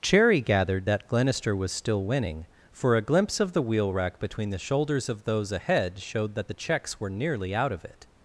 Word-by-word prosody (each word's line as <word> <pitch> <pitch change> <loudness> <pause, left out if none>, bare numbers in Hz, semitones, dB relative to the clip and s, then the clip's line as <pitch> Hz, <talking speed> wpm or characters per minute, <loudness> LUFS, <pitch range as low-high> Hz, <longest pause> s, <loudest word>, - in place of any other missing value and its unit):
Cherry 205 -3 +7
gathered 95 -3 +1
that 105 -1 0
Glenister 120 -4 +1
was 95 -1 -3
still 100 +2 -1
winning, 95 - -2 0.3
for 120 -3 +2
a 115 - +3
glimpse 185 - +2
of 190 -4 +1
the 165 - +2
wheel 110 -4 0
rack 90 -1 -2
between 105 0 -5
the 95 - -5
shoulders 140 - -1
of 105 -3 -5
those 110 -2 -1
ahead 95 0 0
showed 105 +1 -4
that - - -6
the - - -7
checks - - -3
were 100 - -5
nearly 105 - -3
out 140 +4 +1
of 95 - -8
it. - - -17
105 Hz, 210 wpm, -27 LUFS, 95-135 Hz, 0.3 s, Cherry